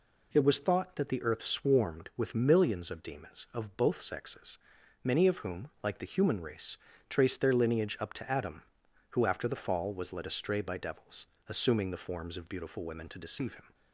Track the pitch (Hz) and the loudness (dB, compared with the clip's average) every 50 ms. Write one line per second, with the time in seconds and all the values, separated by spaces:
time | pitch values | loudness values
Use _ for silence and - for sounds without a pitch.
0 | _ _ _ _ _ _ - 151 135 143 139 - - - 180 185 180 - _ - | _ _ _ _ _ _ 4 6 6 6 4 4 2 2 2 2 2 -2 _ -6
1 | 143 - 135 123 - 117 113 - - - - - - 139 135 127 107 87 80 82 | -2 -2 -2 -2 0 0 0 0 0 -4 -4 0 4 4 6 6 4 2 -2 -8
2 | - - _ - 113 - - 113 123 139 160 185 185 131 101 87 87 - 87 80 | -14 -12 _ -4 -4 -2 0 0 4 6 6 6 6 2 0 -2 -4 -8 -8 -8
3 | - 82 73 73 78 - - - - _ - 120 110 101 - - 117 147 - - | -8 -10 -10 -10 -14 -14 -14 -14 -14 _ -8 -8 -8 -8 -2 2 2 2 2 0
4 | - - - 76 - - - - - - - - _ _ - - - _ _ _ | -6 -6 -6 -6 -8 -10 -12 -8 -10 -10 -10 -10 _ _ -20 -20 -20 _ _ _
5 | _ 127 123 151 185 190 180 - - 98 87 87 120 151 _ _ - 104 - - | _ 0 2 4 4 4 2 0 -6 -6 -6 -6 -10 -12 _ _ -4 -4 -4 -4
6 | - - - - 196 170 117 95 82 78 76 - - - - _ - - - - | -10 -4 0 2 2 2 2 0 -4 -10 -10 -6 -6 -6 -8 _ -14 -20 -20 -20
7 | _ _ - - 135 131 - - - 135 127 120 120 113 117 113 107 104 - - | _ _ 2 4 4 4 4 2 2 4 4 4 4 4 4 2 0 -2 -2 -6
8 | 107 - - - - - 135 135 110 87 78 85 - _ _ _ _ _ _ _ | -6 -6 -6 -10 -4 -2 -2 -2 -2 -4 -10 -12 -18 _ _ _ _ _ _ _
9 | _ _ - 123 117 98 92 - - 117 - - - - 92 85 87 101 101 92 | _ _ 0 2 4 4 2 0 0 -4 -4 -4 -2 -2 0 0 0 -4 -4 -4
10 | 90 - 92 90 82 82 - - - - 104 104 95 92 90 92 - 82 80 - | -6 -6 -6 -6 -6 -4 -6 -4 -2 -2 -2 -2 -2 -4 -6 -4 -6 -8 -8 -8
11 | _ _ - - - _ _ _ _ - 110 - - 131 117 107 95 95 90 85 | _ _ -12 -12 -12 _ _ _ _ -2 0 2 4 4 4 4 2 -2 -4 -6
12 | - - 90 85 82 85 85 92 85 - - 90 85 82 - 104 87 82 80 80 | -6 -6 -6 -6 -6 -6 -8 -8 -8 -8 -6 -6 -6 -6 -8 -8 -6 -6 -8 -8
13 | 80 85 - 92 82 80 - - 135 113 - - - - _ _ _ _ | -10 -12 -12 -8 -6 -6 -4 -2 -4 -6 -6 -12 -20 -20 _ _ _ _